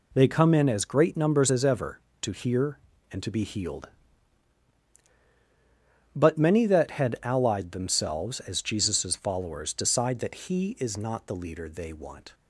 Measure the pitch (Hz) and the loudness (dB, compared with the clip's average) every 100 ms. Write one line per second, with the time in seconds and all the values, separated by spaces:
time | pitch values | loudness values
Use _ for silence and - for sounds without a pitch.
0 | _ 131 131 - 160 156 143 104 - 131 | _ 4 4 6 6 6 4 0 0 2
1 | 180 165 156 143 127 127 135 127 73 - | 2 2 0 2 2 2 2 0 -4 -10
2 | _ _ - 92 127 123 143 139 _ _ | _ _ -10 -6 -2 -2 -2 -6 _ _
3 | _ 101 107 110 98 104 85 73 - _ | _ -10 -6 -4 -6 -6 -8 -10 -14 _
4 | _ _ _ _ _ _ _ _ _ _ | _ _ _ _ _ _ _ _ _ _
5 | _ _ _ _ _ _ _ _ _ _ | _ _ _ _ _ _ _ _ _ _
6 | _ 143 156 160 151 214 220 185 147 - | _ 4 4 6 4 6 6 4 2 0
7 | 127 117 120 127 123 104 90 92 92 - | -2 -2 -2 2 2 0 -4 -8 -2 -2
8 | 92 78 101 131 - 92 - 107 101 101 | -2 -4 -6 -8 -8 -8 -4 -2 0 0
9 | 92 - - 92 90 76 76 - - - | -2 -4 -2 -4 -6 -8 -8 -4 0 0
10 | 123 123 107 - - 185 190 247 123 101 | 0 -2 -6 -8 -6 -4 -4 -4 -6 -4
11 | 110 113 - 95 87 80 80 80 82 78 | -6 -6 -6 -8 -6 -8 -10 -10 -10 -10
12 | 69 73 - _ | -14 -16 -20 _